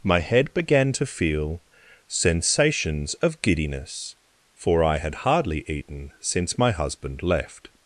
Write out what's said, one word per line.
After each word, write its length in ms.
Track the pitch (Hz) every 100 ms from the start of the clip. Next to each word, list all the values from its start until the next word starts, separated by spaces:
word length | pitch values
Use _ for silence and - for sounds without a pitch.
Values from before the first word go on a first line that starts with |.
My 160 | 98 87
head 340 | 80 120 160
began 400 | 185 165 143 135
to 140 | 127 139
feel 560 | - 82 76 76 87 _ _ - - _
sensations 1040 | - 90 85 - - 151 - 87 76 73 -
of 260 | 170 156
giddiness 760 | - 80 76 67 80 - - - _ _ _ _
for 240 | - 82
I 140 | 80
had 180 | 73 76
hardly 500 | 71 127 160 120 80 -
eaten 440 | 76 - 71 71 _
since 380 | - 92 87 -
my 140 | 123
husband 500 | 80 71 - 69 65
left. 480 | 87 80 - - - _